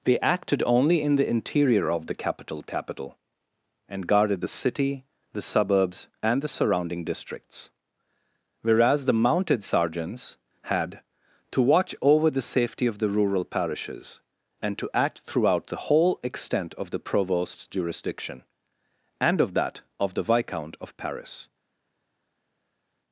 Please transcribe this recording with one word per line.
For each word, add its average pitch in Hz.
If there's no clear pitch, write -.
They 123
acted 147
only 139
in 147
the 135
interior 117
of 80
the 78
capital -
capital, 71
and 98
guarded 104
the 87
city, 135
the 104
suburbs, 98
and 120
the 147
surrounding 87
districts, -
whereas 120
the 123
mounted 123
sergeants 85
had 90
"to 135
watch 151
over 151
the 131
safety 123
of 104
the 107
rural 101
parishes, 78
and 101
to 117
act 135
throughout 98
the -
whole 165
extent -
of -
the 90
provost's 90
jurisdiction, 85
and 156
of 101
that 73
of 95
the 95
viscount 90
of -
Paris." -